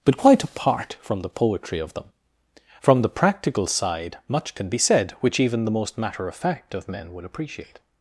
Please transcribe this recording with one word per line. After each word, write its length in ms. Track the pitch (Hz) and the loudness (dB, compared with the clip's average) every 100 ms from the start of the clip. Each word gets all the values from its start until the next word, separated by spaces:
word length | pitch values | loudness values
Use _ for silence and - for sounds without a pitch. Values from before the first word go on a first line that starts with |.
But 140 | - | 2
quite 300 | 135 277 262 | 6 6 6
apart 520 | - - - 113 - - | 4 -2 -2 -2 -6 -16
from 200 | - 101 | -6 -6
the 80 | 90 | -6
poetry 500 | - 117 104 - 85 | 0 0 0 -4 -6
of 160 | 78 | -6
them, 180 | - - _ _ _ _ _ _ - | -10 -14 _ _ _ _ _ _ 0
from 200 | - 131 | 4 4
the 80 | 110 | 4
practical 580 | - 190 196 - 113 90 | 2 0 0 -4 -2 -2
side 500 | - 95 82 85 - - | -2 -4 -4 -8 -12 -6
much 260 | 139 - | -6 -6
can 140 | - 98 | -8 -6
be 100 | - | -2
said 340 | - 185 90 - | 2 2 2 -2
which 180 | 123 - | 0 2
even 260 | 127 117 | 0 2
the 60 | 110 | 0
most 260 | 110 104 - | 0 -2 -6
matter 320 | 110 - 92 | -6 -6 -8
of 60 | |
fact 400 | - 180 175 _ | -4 -4 -4 _
of 120 | 95 - | -10 -8
men 260 | 90 85 | -10 -10
would 120 | 90 | -12
appreciate. 540 | 90 - 151 - 78 - _ _ | -12 -10 -10 -10 -16 -20 _ _